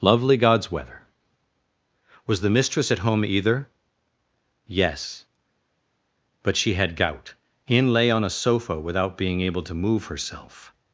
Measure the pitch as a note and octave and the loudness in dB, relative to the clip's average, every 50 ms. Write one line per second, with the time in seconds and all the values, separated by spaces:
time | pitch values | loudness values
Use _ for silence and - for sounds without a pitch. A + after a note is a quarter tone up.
0 | - F#2+ A2+ A#2+ B2 C3+ C#3 A#2+ A#2+ A2+ A2+ A2+ - - E2+ D2+ C2+ - - - | 6 4 4 4 4 2 4 6 6 4 4 4 0 -4 -8 -8 -8 -10 -18 -20
1 | _ _ _ _ _ _ _ _ _ _ _ _ _ _ _ _ _ _ _ _ | _ _ _ _ _ _ _ _ _ _ _ _ _ _ _ _ _ _ _ _
2 | _ _ - - _ - A2 F2+ G2 G2+ G#2 B2+ - - - D#3 C3+ - B2 F2+ | _ _ -20 -14 _ -4 -2 0 2 2 2 2 2 2 -2 -2 0 0 -2 0
3 | F#2 A2+ A2 G#2+ G#2+ G2 G2 G2 F#2 A2 A#2 C3+ C#3 _ _ _ _ _ _ _ | 0 0 0 0 0 0 -2 0 2 0 0 0 -4 _ _ _ _ _ _ _
4 | _ _ _ _ _ _ _ _ _ _ _ _ _ - F2 F#2 F#2 E2 D2+ - | _ _ _ _ _ _ _ _ _ _ _ _ _ -4 0 0 0 0 0 -6
5 | - - - - _ _ _ _ _ _ _ _ _ _ _ _ _ _ _ _ | -12 -14 -14 -18 _ _ _ _ _ _ _ _ _ _ _ _ _ _ _ _
6 | _ _ _ _ _ _ _ _ - G#2+ F#2 - - A2+ F#2+ F#2 G2 E2+ E2+ F2+ | _ _ _ _ _ _ _ _ -4 -2 -2 0 -2 -2 0 0 -2 -2 0 -2
7 | F#2+ D#2+ D2 C2+ _ - - _ _ _ _ _ _ - A#2+ B2 C3+ B2+ A#2 A#2 | -2 -2 -2 -8 _ -20 -20 _ _ _ _ _ _ 0 2 2 4 2 2 2
8 | A#2+ A#2+ A2+ A2+ G#2+ F#2 - - - B2 A#2 A2+ - - E2+ D#2 D#2 E2+ F2 F#2+ | 2 2 2 2 0 -2 -4 -2 0 0 0 0 0 -4 -6 -4 -4 -4 -2 -2
9 | F#2 G2 F#2 - G2 F#2 F2+ F#2 F2+ F#2 E2+ F2+ D#2+ - E2+ E2 F2+ G#2+ A2+ G#2+ | -2 -2 -2 -4 -2 -2 0 0 -2 -2 -4 -6 -8 -6 -6 -2 0 0 0 -2
10 | - - - - - - D#2 D2+ - - - - - - _ _ _ _ | -2 -8 -10 -10 -10 -10 -12 -14 -18 -20 -20 -20 -20 -20 _ _ _ _